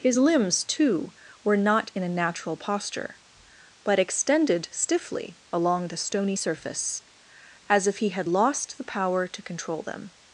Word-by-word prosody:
His 255 0 +4
limbs, 260 - +5
too, 305 -2 +1 0.3
were 210 -1 +4
not 210 +2 +3
in 195 - -3
a 180 - -3
natural 170 -2 -2
posture; 205 +5 -5 0.6
but 205 -2 +3
extended 190 - +3
stiffly 340 +1 -2
along 175 +1 +1
the 170 0 -9
stony 200 0 -1
surface, 165 -5 -2 0.7
as 205 -1 +4
if 205 0 +1
he 210 0 +1
had 185 -3 -4
lost 215 +11 +2
the 275 - -9
power 185 -6 -1
to 185 +2 -10
control 170 -4 -7
them. 205 -4 -10
200 Hz, 150 wpm, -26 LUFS, 175-220 Hz, 0.7 s, limbs